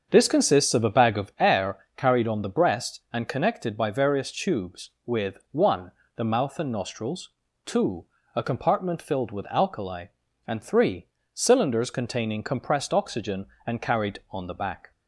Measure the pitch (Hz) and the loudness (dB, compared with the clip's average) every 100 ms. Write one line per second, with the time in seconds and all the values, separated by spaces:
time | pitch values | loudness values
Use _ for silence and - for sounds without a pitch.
0 | _ 202 240 302 - 143 - 120 110 127 | _ 6 6 2 4 4 4 2 4 4
1 | 120 107 95 _ 196 110 98 - _ - | 4 2 -6 _ 2 4 0 -6 _ -2
2 | 131 123 113 107 101 120 170 104 - - | 2 2 2 -2 -2 2 2 2 -4 -12
3 | _ 120 117 131 190 226 120 107 110 113 | _ -6 -4 -2 -2 -2 -8 -2 -2 2
4 | 139 139 131 - - 135 90 - - _ | 2 2 -2 -6 -2 -2 -2 -12 -20 _
5 | - 117 98 - _ 143 196 95 92 _ | -2 0 0 -6 _ 0 2 2 -6 _
6 | _ - 113 113 139 - 147 110 92 - | _ -6 -2 0 -2 -4 -4 -4 -6 -6
7 | 113 180 - _ _ _ - 240 190 87 | -6 -6 -12 _ _ _ -4 0 0 -2
8 | - _ _ - - 127 165 202 185 170 | -12 _ _ -6 -4 -2 0 0 -2 -6
9 | - 139 113 101 92 123 190 - 95 90 | -4 -4 -2 -6 -4 0 0 -2 -8 -10
10 | 87 _ _ _ - 113 - 220 190 90 | -12 _ _ _ -8 -8 0 2 2 -2
11 | - _ _ - - 254 170 113 123 - | -12 _ _ -4 4 4 4 0 -2 -4
12 | 120 123 110 107 - 127 - 147 - 185 | -4 -2 -2 -4 -4 -6 0 -2 0 -2
13 | - 117 104 95 98 _ - 117 - 117 | -2 -6 -4 -6 -6 _ -6 -6 -2 0
14 | 104 - _ 95 90 90 98 82 - _ | 0 -6 _ -10 -10 -6 -6 -8 -16 _